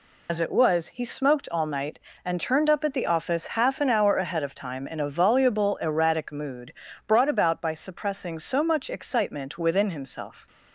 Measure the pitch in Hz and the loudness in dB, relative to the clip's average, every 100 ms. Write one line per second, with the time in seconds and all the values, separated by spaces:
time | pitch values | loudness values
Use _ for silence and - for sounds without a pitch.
0 | _ _ - 165 170 214 247 175 160 - | _ _ -6 -2 0 4 4 4 -2 -4
1 | 240 - 269 294 - 165 156 139 143 - | -2 2 2 2 0 -4 -2 -2 -4 -8
2 | - - 180 180 - 262 302 302 302 277 | -20 -10 -4 -4 0 2 4 2 2 -2
3 | - 165 - 170 - - 247 262 277 220 | 0 0 0 -2 -2 0 0 2 0 4
4 | 208 170 170 156 139 - 131 131 139 160 | 4 2 0 -2 -4 -6 -8 -6 -6 -4
5 | 147 143 185 254 254 208 202 - 165 151 | -4 2 4 4 2 2 0 0 -2 2
6 | 160 160 - 147 147 123 123 - - - | 2 0 -4 -8 -6 -8 -12 -18 -20 -20
7 | - 220 277 220 170 165 160 156 - 175 | 2 4 4 2 2 2 -2 -4 -6 -4
8 | 202 196 180 160 - 262 330 311 - - | -4 -2 -4 -4 0 0 2 0 -2 -6
9 | - 247 208 143 135 - 165 180 208 165 | -2 0 -2 -4 -8 0 2 2 0 -2
10 | 135 - 107 - - _ _ | -4 -4 -6 -12 -20 _ _